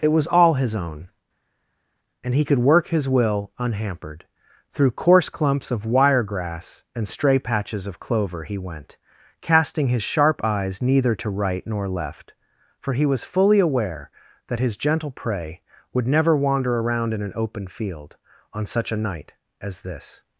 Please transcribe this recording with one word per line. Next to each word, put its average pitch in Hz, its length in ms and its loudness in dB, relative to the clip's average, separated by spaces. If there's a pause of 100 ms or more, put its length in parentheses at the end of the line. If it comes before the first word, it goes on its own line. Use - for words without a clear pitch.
It 151 100 4
was 156 160 2
all 170 280 4
his 127 200 0
own, 85 340 -6 (1120)
and 127 100 -2
he 143 120 2
could 135 140 2
work 147 280 4
his 147 220 -2
will 110 500 0
unhampered. 98 640 -6 (480)
Through 135 200 2
coarse 175 360 4
clumps 143 420 -2
of 107 160 -4
wire 131 380 2
grass 90 640 -8 (100)
and 110 140 -4
stray 135 300 2
patches 107 480 -4
of 95 120 -10
clover 90 460 -2
he 101 120 -6
went, 87 380 -10 (460)
casting 160 480 2
his 120 120 0
sharp 151 440 2
eyes 98 360 -2
neither 127 340 2
to 107 140 -6
right 95 380 -2
nor 104 220 -4
left, 85 460 -6 (440)
for 135 140 -4
he 139 120 2
was 139 200 0
fully 202 340 4
aware 110 520 0 (360)
that 117 140 -4
his 120 160 0
gentle 151 340 -2
prey 87 480 -6 (340)
would 120 140 0
never 156 300 4
wander 135 420 0
around 117 340 0
in 104 80 -4
an 101 140 -6
open 110 320 -4
field 82 480 -8 (380)
on 107 120 -4
such - 280 -2
a 107 40 -2
night 95 360 -4 (260)
as 98 220 -8
this. - 400 -12 (180)